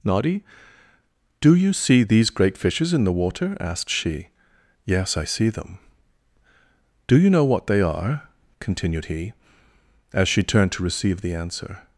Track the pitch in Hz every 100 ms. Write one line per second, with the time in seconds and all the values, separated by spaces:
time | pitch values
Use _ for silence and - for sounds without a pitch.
0 | - 95 147 202 _ - - - _ _
1 | _ _ _ _ 147 175 190 190 - 127
2 | 107 110 110 - 95 - 95 - 165 165
3 | 98 87 90 - 180 202 87 82 - -
4 | 85 76 - _ _ _ _ _ - 95
5 | 92 - 78 - 113 107 85 92 _ _
6 | _ _ _ _ _ _ _ _ _ _
7 | - 127 196 180 143 107 - 101 87 80
8 | 95 147 - _ _ _ - 87 87 80
9 | - 80 92 - _ _ _ _ _ _
10 | _ - 92 - 92 110 95 - 90 -
11 | 101 92 90 85 87 - - - _